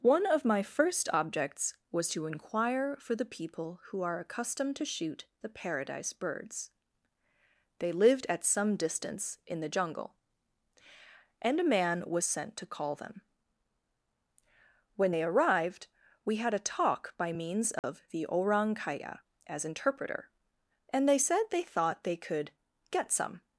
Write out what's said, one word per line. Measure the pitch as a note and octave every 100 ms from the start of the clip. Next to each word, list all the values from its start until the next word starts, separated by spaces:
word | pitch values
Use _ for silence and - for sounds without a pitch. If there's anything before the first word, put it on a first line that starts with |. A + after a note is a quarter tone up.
One | A#3+ D#4+
of | G4 D#4
my | A#3+ G3+
first | G3+ - E4 - -
objects | D#3 D#3+ D3+ C#3+ - - - _
was | E3+ E3+
to | E3+
inquire | D#3 D#3+ - G#3+ A#3 C4 C#4
for | C#4 -
the | A3+ A#3+
people | - D#3+ - E3 F3 -
who | G3
are | F3 E3+
accustomed | E3+ - A#3+ - C#4 C#4
to |
shoot | D4+ - D#3+ - - _
the | A3
Paradise | - F3+ D3 C#3 C#3 -
birds. | - F3+ - - - - _ _ _ _ _ _ _ _ _ _ _
They | F3
lived | E3+ A3 C4 -
at | E3+
some | - G#3 G#3 G3
distance | D#3+ - F#3+ G3 - -
in | - E3
the | D#3
jungle, | F#3 E3+ C#3+ - _ _ _ _ _ _ _ - - - - _ _
and | A3+ D#4
a | F4
man | G#3 F3 E3+ -
was | E3+
sent | - D#3 - -
to | F3
call | - D3 C#3+
them. | - F#3+ _ _ _ _ _ _ _ _ _ _ _ _ _ _ _ _ _ -
When | F#3+
they | E3
arrived, | E3 G3+ E4 F#3 E3 - - _ _ _ -
we | A3
had | A#3
a | G3+ -
talk | - D#4 B2+ - -
by | E3+
means | E3 E3 G3+ A#3
of | - - - _
the | D#3+ D#3
"Orang | F3 F#3+ G#3 G#3+
kaya" | G#3+ - C#3+ - - _ _ -
as | D3
interpreter, | D#3 D#3 C4+ C#4 - - - _ _ _ _ _ _
and | C4+ C#4
they | C#4
said | - F4 A4
they | F4
thought | - F3+ E3 D#3
they | F#3 E3+
could | - D#3 D3 _ _ _ _
get | F#4+ -
some. | - - F3+ _